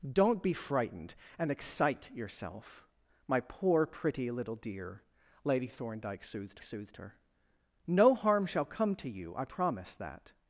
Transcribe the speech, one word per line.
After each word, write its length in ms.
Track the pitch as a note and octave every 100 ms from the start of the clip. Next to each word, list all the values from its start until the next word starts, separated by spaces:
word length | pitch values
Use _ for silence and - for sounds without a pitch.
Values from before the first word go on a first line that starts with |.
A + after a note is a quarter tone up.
| C#3
"Don't 320 | B2+ G#3 A3
be 120 | F#3
frightened 600 | E3+ - C#3 A#2 F2+ D#2+ - - -
and 140 | D#3+
excite 600 | C#3+ - - D3 C3+ -
yourself, 760 | - G#2 - F2 G2+ - - _ _ _ _ -
my 120 | C3
poor, 460 | - - F#3+ D#3+
pretty 460 | D#3+ - D#3+ C3+ A#2+
little 240 | A#2+ A2+
dear," 480 | A2 A2+ G2 F2+ F#2+ _ _ _ _
Lady 240 | D3 C3 B2
Thorndyke 560 | - A#2 A2 G#2+ G2+
soothed 360 | - A2 G2+ -
soothed 340 | - G#2+ G#2 -
her. 220 | G#2 _ _ _ _ _ _ _ -
"No 280 | F3+ A#3+
harm 320 | B3+ G#3+ G#3
shall 220 | F#3+ F3 C#3+
come 300 | - G#3+ G3
to 140 | C3+
you, 260 | G2 E2 G2
I 80 |
promise 520 | C3 - F3+ G#2 F#2 -
that." 360 | E2+ C#2 - _